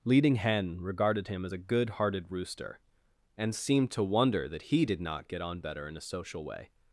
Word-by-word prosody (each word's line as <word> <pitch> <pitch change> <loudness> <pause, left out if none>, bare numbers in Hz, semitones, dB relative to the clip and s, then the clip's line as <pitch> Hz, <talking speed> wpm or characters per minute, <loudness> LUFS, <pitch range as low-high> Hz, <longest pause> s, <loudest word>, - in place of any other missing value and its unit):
Leading 135 +3 +7
hen 100 -6 +1
regarded 100 +2 +1
him 95 -3 -5
as 95 - -7
a 95 - -5
good 115 +5 +1
hearted 100 -4 -1
rooster, 90 -1 -7 0.6
and 110 0 -1
seemed 135 +1 +3
to 105 - 0
wonder 115 +6 +3
that - - -9
he 150 +2 +4
did 100 -9 -2
not 80 -3 -5
get 90 -1 -7
on 85 0 -5
better 75 -3 -7
in 80 - -11
a - - -12
social - - -8
way. - - -10
100 Hz, 210 wpm, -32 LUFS, 90-115 Hz, 0.6 s, Leading